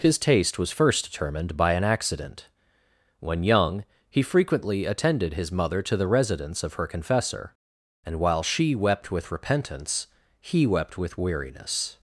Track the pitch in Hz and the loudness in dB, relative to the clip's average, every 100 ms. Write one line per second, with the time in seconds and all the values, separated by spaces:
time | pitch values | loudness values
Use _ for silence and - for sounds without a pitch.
0 | 165 156 - 120 87 - 87 - 156 - | 4 4 4 4 4 0 -4 4 4 4
1 | - - 73 76 85 80 85 87 104 110 | -4 -4 -4 -2 -4 2 2 4 2 0
2 | - 73 71 - - _ _ _ _ _ | -2 -4 -8 -14 -20 _ _ _ _ _
3 | _ _ 78 85 90 110 82 95 104 _ | _ _ -4 0 4 4 4 -2 -10 _
4 | _ 139 131 185 185 139 98 98 87 107 | _ -2 2 2 2 0 0 -2 -2 0
5 | 160 147 85 78 82 90 82 92 - 101 | 0 0 -2 -2 -2 0 0 -2 -2 0
6 | 95 123 113 78 76 90 82 - 82 85 | 2 2 2 -2 -4 -6 -6 -6 -6 -6
7 | 80 127 - - - _ _ _ _ _ | 0 0 0 -8 -12 _ _ _ _ _
8 | - 80 85 82 80 - 160 123 101 101 | -8 0 2 2 0 0 0 2 2 0
9 | - 90 - 85 - 143 127 67 76 - | -2 -6 -4 -10 -2 -2 -2 -10 -6 -6
10 | - _ _ _ - 175 135 87 78 - | -6 _ _ _ -2 2 4 2 0 -4
11 | 87 - 90 78 67 65 - - - - | -4 -2 -2 -2 -6 -12 -6 -6 -6 -10
12 | _ | _